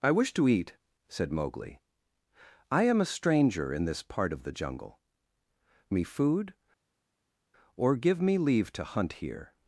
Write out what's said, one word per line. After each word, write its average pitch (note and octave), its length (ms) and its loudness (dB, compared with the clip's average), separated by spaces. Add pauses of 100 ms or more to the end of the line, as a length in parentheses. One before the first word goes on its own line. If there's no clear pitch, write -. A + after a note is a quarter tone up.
"I C3+ 60 2
wish G#3+ 240 0
to D3 140 4
eat," G#2 280 2 (320)
said D#2 240 -4
Mowgli. - 480 -6 (920)
"I E3 120 2
am A#3+ 180 4
a F3+ 120 -2
stranger B2+ 580 2
in D#2 140 0
this D#2+ 160 -4
part F#2 320 -4
of C#2 100 -10
the C#2+ 80 -8
jungle. C2+ 480 -10 (920)
me F#2 140 0
food, E3 500 -2 (1200)
or B2+ 220 2
give E3+ 240 0
me F#3+ 160 2
leave C3+ 360 2
to F2 120 -8
hunt - 340 -4
here." B1+ 340 -10 (160)